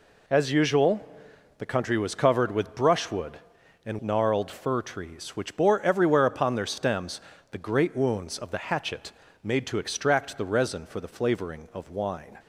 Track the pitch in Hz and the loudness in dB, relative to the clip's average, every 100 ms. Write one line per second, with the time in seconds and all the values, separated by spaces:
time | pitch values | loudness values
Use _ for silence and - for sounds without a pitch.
0 | _ _ _ 139 135 147 151 143 147 208 | _ _ _ 2 4 2 4 4 4 2
1 | - - - - _ _ 107 127 110 117 | -6 -20 -20 -20 _ _ -2 -2 0 0
2 | 98 - 131 123 117 104 104 - 143 170 | -2 4 4 4 2 0 -4 2 2 2
3 | - 98 76 - - _ _ _ 110 110 | 0 -4 -6 -12 -20 _ _ _ -10 -6
4 | 107 107 110 104 98 - 139 127 113 104 | -2 2 2 2 -2 -6 -4 -4 -4 -12
5 | 85 82 - - 98 - 180 208 175 190 | -12 -14 -10 -8 -8 2 2 4 2 4
6 | 170 147 131 - 127 120 98 - 131 101 | 6 6 4 2 0 0 -4 -2 0 0
7 | 90 - - - _ 98 95 123 175 127 | -4 -12 -16 -20 _ -12 -2 0 2 0
8 | 131 104 85 - 104 104 - 165 - - | 0 0 -6 -10 -8 -8 -4 -4 -4 -10
9 | - _ - _ 101 131 127 107 - - | -14 _ -20 _ -2 -2 -2 -4 -4 -2
10 | 143 139 - - 95 110 127 85 80 101 | 2 2 0 -8 0 0 0 -4 -8 -10
11 | 87 - 120 110 90 78 78 95 82 90 | -10 -2 0 0 -4 -10 -12 -14 -10 -4
12 | 101 85 78 - | -4 -4 -12 -20